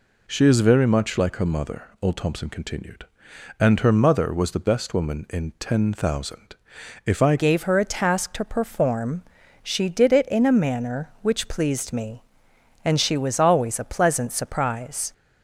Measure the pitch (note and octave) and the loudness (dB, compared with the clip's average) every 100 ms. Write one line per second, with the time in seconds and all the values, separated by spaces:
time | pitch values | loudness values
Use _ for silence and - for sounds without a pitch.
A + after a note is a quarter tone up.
0 | _ _ _ - C#3 B2 A2 B2+ B2+ A2 | _ _ _ 4 6 6 6 6 4 2
1 | G#2+ - F2+ - F2 D#2 C#2+ - - _ | 0 -2 -2 0 -2 -2 -4 -10 -16 _
2 | F#2+ - F2 D2 D#2+ - E2 - - - | -4 -2 -6 -6 -10 -10 -8 -10 -12 -18
3 | - _ - - - - A2 G#2+ A#2+ G#2+ | -20 _ -20 -20 -20 2 4 4 4 4
4 | C#3 C#3+ E2 E2 F2 F2 G#2 A#2+ - F#2 | 4 2 0 0 -2 0 0 -2 -2 -4
5 | D#2 D2+ - F2 D#2+ _ - A2+ G#2+ G#2 | -2 -6 -6 -6 -6 _ -4 0 0 -2
6 | F2 C#2+ C2+ - _ - _ - - - | -2 -2 -8 -14 _ -20 _ -20 -20 -8
7 | - G2 C#3 D3+ D3+ D#3+ - F#3+ G#3 - | -4 2 2 2 2 0 0 -2 -2 -2
8 | F#3 F#3 - - G#3+ - A3+ - C#3 A#2 | -2 -2 -4 -10 -6 -4 -4 -2 0 0
9 | A#2 E3+ - _ _ _ - - F#3+ F3 | -4 -6 -10 _ _ _ -10 -4 -4 2
10 | B3 C4 - A3 C4 B3 D3 B2 A#2+ B2+ | 4 4 2 0 4 4 2 -2 -4 -6
11 | D#3 - G#3+ A3 - - D#3 C3+ - A#2+ | -10 -6 -4 -4 -6 -2 -2 -2 -4 -8
12 | A2 A#2 _ _ _ _ _ _ E3 D#3 | -8 -14 _ _ _ _ _ _ 0 0
13 | - D3+ C3+ B2 D#3+ E3+ A#2 - A#2 - | 0 0 -2 2 4 4 0 -6 -8 0
14 | E3+ - A#2+ - - - C3 A#2 B2+ - | 0 2 -4 -6 -6 -4 -4 -4 -10 -10
15 | - _ _ _ | -10 _ _ _